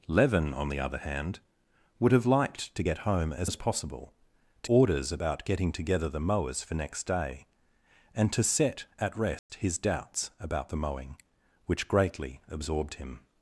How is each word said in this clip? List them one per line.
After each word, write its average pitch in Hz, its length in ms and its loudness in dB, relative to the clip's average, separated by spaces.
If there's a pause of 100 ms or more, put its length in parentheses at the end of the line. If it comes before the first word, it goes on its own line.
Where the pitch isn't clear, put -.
Levin, 87 460 4
on 71 160 -2
the 69 100 -2
other 67 180 -2
hand, 73 420 -4 (600)
would 120 120 6
have 123 140 6
liked 131 500 2
to 92 80 -2
get 85 180 0
home 85 340 2
as 87 160 -2
as - 120 -2
possible 73 560 -6 (500)
to - 80 -6
orders 95 440 4
about 78 340 -4
getting 87 260 0
together 80 380 0
the 76 100 -6
mowers 80 420 -2
for - 120 -8
next 78 320 -6
day, 76 420 -4 (640)
and 110 180 2
to 117 120 0
set - 420 0 (140)
at 104 180 -4
rest - 380 -4
his 90 240 -2
doubts - 500 -4 (100)
about 76 300 -6
the 85 60 -6
mowing, 69 440 -6 (460)
which - 220 -2
greatly 80 600 2
absorbed 76 480 -4
him. 65 260 -12 (200)